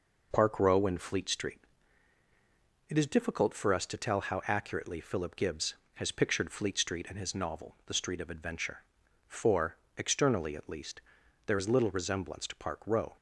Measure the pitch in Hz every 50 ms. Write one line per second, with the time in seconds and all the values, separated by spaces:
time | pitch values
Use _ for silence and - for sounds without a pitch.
0 | _ _ _ _ _ _ - - 107 107 - - 98 95 92 98 101 98 90 85
1 | - - - 98 92 - - - - 71 - _ _ _ _ _ _ _ _ _
2 | _ _ _ _ _ _ _ _ _ _ _ _ _ _ _ _ _ _ 151 151
3 | 151 143 - 240 - - - - 101 - - - - 104 95 90 - - - -
4 | - 123 104 98 - - 95 92 - - 104 104 - - - 82 - - 90 80
5 | - - - 101 87 80 - - 101 92 78 80 - - - _ _ _ _ -
6 | - - - - 143 - - - 92 80 - - 104 101 - - - - 90 85
7 | 87 - 92 101 95 - - 98 92 82 80 78 - - - _ _ - - -
8 | - - 92 85 82 82 85 80 78 85 82 82 - - - - _ _ _ _
9 | _ _ _ _ _ _ - - - 117 101 87 80 - - _ _ _ _ -
10 | - - - - 147 139 120 92 78 78 73 78 - - 85 76 - - - -
11 | _ _ _ _ _ _ _ _ _ - 107 98 92 104 117 127 117 101 90 95
12 | 87 98 98 98 87 73 73 - - - - _ - 82 76 - - 98 107 110
13 | 82 - - _